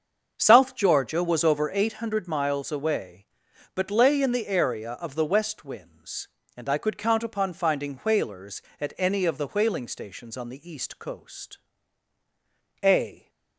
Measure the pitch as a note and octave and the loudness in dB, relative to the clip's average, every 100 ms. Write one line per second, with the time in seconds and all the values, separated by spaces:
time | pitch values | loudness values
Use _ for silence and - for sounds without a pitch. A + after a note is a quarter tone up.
0 | _ _ _ _ - A#3+ C4 - F#3+ D3 | _ _ _ _ 8 8 8 0 2 4
1 | B2 D#3+ F3 D#3+ D#3+ D3 D3+ G3 A3 - | 2 -2 0 2 2 2 0 0 -2 -2
2 | A3+ G#3+ F3 D#3 C#3+ C#3+ C3+ D3 D#3 C3+ | -4 -4 -2 -2 0 -2 -4 -4 -2 -2
3 | F#2 F2+ _ _ _ _ - - F#3 G#3 | -6 -18 _ _ _ _ -10 -6 -2 4
4 | C4 C#4+ C4+ A#3+ G3 F#3+ C#3 A2 A2+ A#2+ | 4 4 0 -2 0 0 2 -2 -6 -6
5 | E3 C#3+ D#3 G#3 G#3+ - C#3+ A#2 E2 D#2+ | -6 -2 2 2 0 -10 -10 -12 -12 -20
6 | - - - _ _ - A#2+ D3+ G#3+ - | -10 -10 -10 _ _ -8 -2 0 0 -2
7 | A3+ A3+ A3+ G3+ F#3+ F3 E3 D3 C#3+ C3 | 0 0 0 -4 -4 0 0 0 -4 -4
8 | A3 A3 B2+ F#2 G2+ - _ _ D3 - | 0 0 0 -6 -12 -14 _ _ -8 -2
9 | F#3 G3+ F3+ C#3 C#3+ G#3 A3+ D3+ A#2+ - | -2 0 0 -2 -2 0 0 0 -6 -10
10 | G#2+ - A#2 B2+ A#2+ C3+ E3+ D3+ - - | -10 -12 -12 -10 -8 -10 -12 -10 -10 -8
11 | D#3 G2 - - - - _ _ _ _ | -8 -10 -12 -14 -14 -16 _ _ _ _
12 | _ _ _ _ _ _ _ _ G3 F3 | _ _ _ _ _ _ _ _ 2 2
13 | A2 F2 _ _ _ | 0 -10 _ _ _